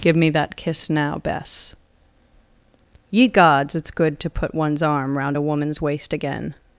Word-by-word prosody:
Give 165 -3 +4
me 165 -1 +4
that 150 -1 -1
kiss 165 -2 -4
now, 150 -2 -1
Bess. - - -4 1.4
Ye 240 +6 +7
gods! 160 - +5
it's 160 -1 -4
good 155 -3 0
to 170 - -3
put - - -6
one's 155 -1 -1
arm 140 -3 0
round 140 +1 -2
a 145 - -1
woman's 150 +1 -2
waist 145 0 -3
again." 145 0 -5
150 Hz, 170 wpm, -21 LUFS, 145-165 Hz, 1.4 s, Ye